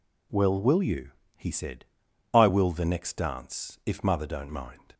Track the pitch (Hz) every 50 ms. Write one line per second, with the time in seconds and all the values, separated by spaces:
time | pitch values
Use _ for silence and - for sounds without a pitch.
0 | _ _ _ _ _ _ - 101 101 95 95 98 101 120 156 196 190 127 82 67
1 | 64 64 _ _ _ _ _ _ - 90 80 - 85 73 64 62 - _ _ _
2 | _ _ _ _ _ _ - 117 113 101 90 98 95 90 82 82 87 82 90 85
3 | - - - - 85 76 65 64 62 - - - - - - _ _ 104 98 -
4 | - 98 87 73 76 71 73 71 71 71 76 69 64 60 - - _ _ -